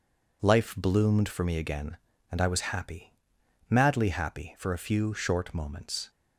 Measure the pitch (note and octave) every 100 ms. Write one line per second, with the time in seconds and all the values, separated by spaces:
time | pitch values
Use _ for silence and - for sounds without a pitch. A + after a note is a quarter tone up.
0 | _ _ _ _ G2+ A2+ - - F#2 G2+
1 | G#2+ G#2+ G2+ - F2 E2 D#2 D2 D2 -
2 | _ _ _ F2 F2+ F2+ - F#2+ - E2+
3 | - _ _ _ _ _ _ A2+ C#3+ C#3
4 | G#2+ E2 D2+ - D2+ - F#2+ F2 - G#2+
5 | G#2+ G#2 - F2 - E2+ D2 D#2 - -
6 | - _ _